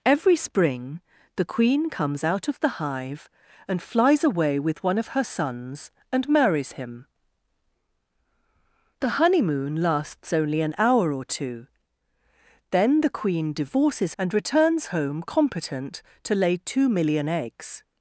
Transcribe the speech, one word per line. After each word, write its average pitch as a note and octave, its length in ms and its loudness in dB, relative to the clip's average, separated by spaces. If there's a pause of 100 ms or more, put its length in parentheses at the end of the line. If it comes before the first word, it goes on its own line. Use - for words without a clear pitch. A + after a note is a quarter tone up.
Every D4+ 320 4
spring C#3+ 640 -2 (340)
the - 100 0
queen C#4 460 2
comes C#3+ 320 -2
out F3 240 0
of C#4+ 120 -6
the C4+ 220 -2
hive C3+ 480 -6 (380)
and F#3+ 140 -2
flies C4+ 420 4
away E3 340 2
with D#3 260 -2
one F#3+ 140 2
of A3+ 120 -4
her C4+ 140 -2
sons B2+ 680 -6 (200)
and C4 160 0
marries A#3+ 460 2
him. B2 320 -12 (1900)
The C4 220 -2
honeymoon D#3+ 540 2
lasts D#3+ 580 -2
only D#3 280 0
an D#3 180 -2
hour G#3+ 340 2
or C3 100 -6
two; B2 440 -8 (1040)
then A#3+ 300 4
the D4 120 0
queen D#3+ 400 -2
divorces F#3 640 0
and F#3 160 -2
returns D#4 640 2
home D3 260 -2
competent D#3+ 800 -2 (220)
to G#3 140 -2
lay F3+ 200 2
two C4+ 320 0
million D3+ 380 0
eggs. - 560 -6 (180)